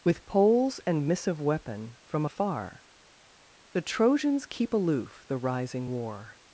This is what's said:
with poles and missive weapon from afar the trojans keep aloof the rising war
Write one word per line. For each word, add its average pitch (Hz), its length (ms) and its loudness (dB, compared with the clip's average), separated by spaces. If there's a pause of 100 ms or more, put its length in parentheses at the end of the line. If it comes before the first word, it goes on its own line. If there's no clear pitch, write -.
with - 220 0
poles 233 600 4
and 156 240 2
missive 170 320 -2
weapon 120 640 -4
from 151 200 -2
afar 151 640 -4 (880)
the 185 80 0
trojans 277 640 2
keep - 300 -4
aloof 160 520 0
the 135 120 -4
rising 127 520 -4
war 110 520 -8 (120)